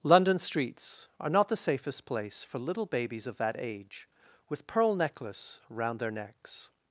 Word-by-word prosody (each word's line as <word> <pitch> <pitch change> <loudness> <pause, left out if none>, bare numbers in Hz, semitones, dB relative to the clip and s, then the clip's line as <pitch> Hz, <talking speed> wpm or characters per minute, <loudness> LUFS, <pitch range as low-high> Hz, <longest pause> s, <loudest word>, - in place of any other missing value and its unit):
London 185 +4 +9
streets 150 -7 -2
are - - -2
not 205 +2 +6
the 225 - +1
safest 140 -7 -1
place 105 -2 -4
for - - -8
little 180 - -2
babies 120 -7 -2
of 120 - -7
that 110 0 0
age, 100 -5 -8 0.4
with 150 - -6
pearl 225 -2 +4
necklace 145 - -3
round 115 0 -3
their 115 - -1
necks." 105 -1 -10
125 Hz, 165 wpm, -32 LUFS, 110-180 Hz, 0.4 s, London